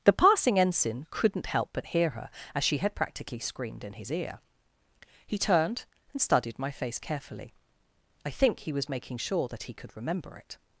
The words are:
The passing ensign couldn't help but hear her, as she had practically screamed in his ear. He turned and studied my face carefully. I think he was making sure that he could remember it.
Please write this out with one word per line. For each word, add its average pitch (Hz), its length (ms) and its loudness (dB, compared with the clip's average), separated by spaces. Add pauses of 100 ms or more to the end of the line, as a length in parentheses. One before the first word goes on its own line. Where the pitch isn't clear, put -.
The 196 80 10
passing 302 460 6
ensign 156 520 0
couldn't - 360 0
help 113 260 0
but - 140 -4
hear 170 240 2
her, 113 180 -10 (260)
as 143 80 0
she - 140 2
had 180 180 -2
practically - 440 -4
screamed 113 440 -8
in 101 100 -10
his 107 180 -10
ear. 170 280 -6 (880)
He 208 100 -2
turned 190 480 2 (280)
and 277 80 -4
studied 120 360 2
my 135 140 -4
face 123 280 -6
carefully. 107 540 -8 (720)
I 147 40 -4
think 175 300 4
he 156 140 -6
was 139 160 -2
making 131 280 -6
sure 156 320 -2
that - 140 -10
he 117 100 -10
could - 220 -16
remember 156 420 -6
it. - 200 -16 (240)